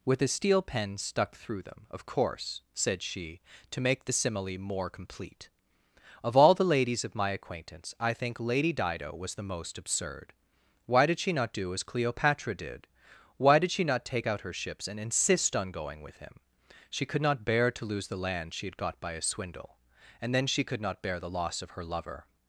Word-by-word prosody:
'With 130 Hz, 0 st, +2 dB
a 135 Hz, -, +5 dB
steel 190 Hz, +7 st, +3 dB
pen 100 Hz, -, -4 dB
stuck 100 Hz, -, -2 dB
through -, -, -8 dB
them, -, -, -18 dB
of -, -, -12 dB
course,' -, -, -2 dB
said -, -, 0 dB
she, 85 Hz, -1 st, -7 dB, 0.3 s
'to -, -, -5 dB
make 130 Hz, +1 st, +2 dB
the 130 Hz, -, -3 dB
simile 100 Hz, -7 st, 0 dB
more 95 Hz, -1 st, -5 dB
complete. 90 Hz, 0 st, -14 dB, 0.7 s
Of 120 Hz, +2 st, -2 dB
all 150 Hz, +7 st, +11 dB
the 190 Hz, -, +3 dB
ladies 130 Hz, -, +3 dB
of -, -, -9 dB
my 100 Hz, -2 st, 0 dB
acquaintance 90 Hz, -4 st, -9 dB
I 115 Hz, 0 st, +1 dB
think 120 Hz, 0 st, -5 dB
Lady 135 Hz, +8 st, +2 dB
Dido 85 Hz, -, -3 dB
was 90 Hz, +2 st, -7 dB
the 110 Hz, -, -9 dB
most 95 Hz, -4 st, -7 dB
absurd. -, -, -4 dB, 0.5 s
Why 125 Hz, +3 st, +7 dB
did 170 Hz, +1 st, +1 dB
she 190 Hz, 0 st, +1 dB
not 120 Hz, -7 st, -1 dB
do 95 Hz, -3 st, -4 dB
as 95 Hz, -, -2 dB
Cleopatra 120 Hz, 0 st, +1 dB
did? 85 Hz, -2 st, -11 dB, 0.5 s
Why 140 Hz, +3 st, +9 dB
did 180 Hz, +1 st, +1 dB
she 190 Hz, -, +2 dB
not 125 Hz, -6 st, 0 dB
take 120 Hz, -2 st, -3 dB
out 110 Hz, -3 st, -1 dB
her -, -, -8 dB
ships -, -, -5 dB
and 100 Hz, +2 st, -9 dB
insist 115 Hz, -, +4 dB
on 95 Hz, -2 st, -2 dB
going 75 Hz, -2 st, -9 dB
with 70 Hz, -, -16 dB
him? -, -, -17 dB, 0.5 s
She 140 Hz, -, -2 dB
could 150 Hz, +2 st, -2 dB
not 145 Hz, -7 st, +1 dB
bear 120 Hz, +1 st, +4 dB
to 120 Hz, -, -9 dB
lose 100 Hz, -2 st, -4 dB
the 95 Hz, -, -6 dB
land 90 Hz, -3 st, -4 dB
she -, -, -5 dB
had -, -, -9 dB
got -, -, -5 dB
by 85 Hz, -1 st, -6 dB
a 80 Hz, -, -9 dB
swindle; 90 Hz, -, -4 dB, 0.4 s
and 120 Hz, +2 st, -3 dB
then 130 Hz, +1 st, +3 dB
she 140 Hz, +1 st, +2 dB
could 125 Hz, -4 st, -5 dB
not 95 Hz, -3 st, -4 dB
bear 90 Hz, -3 st, -3 dB
the 85 Hz, -1 st, -9 dB
loss 90 Hz, -2 st, -3 dB
of -, -, -13 dB
her 90 Hz, -, -9 dB
lover. 85 Hz, 0 st, -8 dB
115 Hz, 210 wpm, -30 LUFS, 95-130 Hz, 0.7 s, all